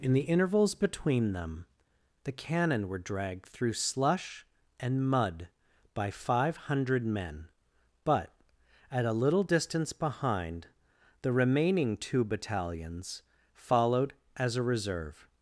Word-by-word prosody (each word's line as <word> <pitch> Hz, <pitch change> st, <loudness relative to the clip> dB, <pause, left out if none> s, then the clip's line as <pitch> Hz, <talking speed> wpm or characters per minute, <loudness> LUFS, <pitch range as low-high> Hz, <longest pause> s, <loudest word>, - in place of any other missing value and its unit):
In 130 Hz, -2 st, +2 dB
the 135 Hz, -, +5 dB
intervals 185 Hz, +6 st, +4 dB
between 130 Hz, -, +1 dB
them 85 Hz, -1 st, -8 dB, 0.6 s
the 140 Hz, -, -5 dB
cannon 145 Hz, -, 0 dB
were 95 Hz, +1 st, -5 dB
dragged 95 Hz, 0 st, -6 dB
through 120 Hz, -3 st, -2 dB
slush 145 Hz, +11 st, 0 dB, 0.3 s
and 130 Hz, +1 st, 0 dB
mud 100 Hz, -11 st, +1 dB, 0.4 s
by 100 Hz, -1 st, -2 dB
five 125 Hz, -, 0 dB
hundred 130 Hz, -4 st, 0 dB
men; 90 Hz, -7 st, -5 dB, 0.5 s
but, -, -, +1 dB, 0.6 s
at 125 Hz, -1 st, 0 dB
a 115 Hz, -, +1 dB
little 145 Hz, -, +4 dB
distance 165 Hz, -3 st, +1 dB
behind, 100 Hz, -, -3 dB, 0.5 s
the 130 Hz, -, 0 dB
remaining 135 Hz, -, +3 dB
two 130 Hz, -3 st, +1 dB
battalions 90 Hz, -5 st, -6 dB, 0.3 s
followed 125 Hz, +2 st, +2 dB, 0.2 s
as 125 Hz, -2 st, -1 dB
a 125 Hz, -, +1 dB
reserve. 100 Hz, -11 st, -3 dB
125 Hz, 120 wpm, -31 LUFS, 95-140 Hz, 0.6 s, the